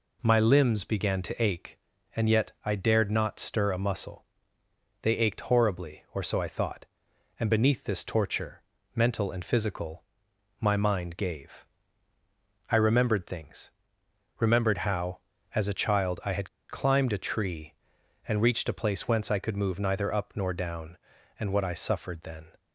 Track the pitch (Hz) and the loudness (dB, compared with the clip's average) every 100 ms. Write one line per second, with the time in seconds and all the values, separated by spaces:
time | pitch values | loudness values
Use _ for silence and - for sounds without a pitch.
0 | _ _ 113 113 110 139 131 107 - 104 | _ _ 4 4 6 6 4 0 0 0
1 | 101 95 90 - 110 87 - _ _ _ | 0 0 -2 0 0 -2 -10 _ _ _
2 | _ - 110 110 - _ 110 104 110 110 | _ -2 2 2 2 _ -4 -2 2 2
3 | 104 110 110 - - 110 101 92 98 95 | 2 0 -2 -4 -4 0 0 0 -2 -2
4 | - 95 _ _ _ _ _ _ _ _ | -6 -10 _ _ _ _ _ _ _ _
5 | 110 104 113 - - 123 113 92 82 76 | -2 0 0 -2 0 2 2 0 -10 -12
6 | _ 98 95 101 87 - 90 - - _ | _ -6 -2 -2 -2 -2 -4 -4 -18 _
7 | _ _ _ _ 113 110 131 143 - 98 | _ _ _ _ 0 4 2 0 -2 -4
8 | - 110 101 - 78 - _ _ _ 113 | 0 0 0 -4 -6 -12 _ _ _ 0
9 | 120 117 101 90 - 120 107 - 80 82 | 0 2 -2 -4 0 0 0 -4 -8 -8
10 | _ _ _ _ _ _ 104 104 104 95 | _ _ _ _ _ _ 0 2 2 0
11 | 87 82 95 78 - - _ _ _ _ | -4 -4 -4 -4 -12 -20 _ _ _ _
12 | _ _ _ _ _ _ _ 113 110 120 | _ _ _ _ _ _ _ 2 4 4
13 | 123 104 - 85 76 - - _ _ _ | 2 0 -2 -10 -10 -14 -14 _ _ _
14 | _ _ _ _ 113 120 113 95 92 90 | _ _ _ _ 2 2 2 0 -2 -2
15 | 87 - _ _ _ 110 101 98 - 101 | -4 -8 _ _ _ -4 -2 -2 0 2
16 | 92 90 101 95 98 _ _ - 139 135 | 0 -2 -4 -4 -6 _ _ -4 0 2
17 | 131 101 - - 98 82 78 _ _ _ | 2 -2 -4 -4 -2 -4 -10 _ _ _
18 | _ _ - 107 117 117 - - 107 98 | _ _ -4 2 2 2 -4 -2 -2 0
19 | - 113 - 101 113 101 98 90 101 98 | 0 0 2 0 -2 -2 -2 0 -2 0
20 | 101 104 - - 95 87 87 85 80 87 | 0 -2 -4 -4 -2 -2 -4 -6 -10 -16
21 | _ _ _ _ 104 101 95 87 - 101 | _ _ _ _ 0 0 0 -2 0 -2
22 | - 85 85 80 80 _ _ | -2 -10 -10 -14 -16 _ _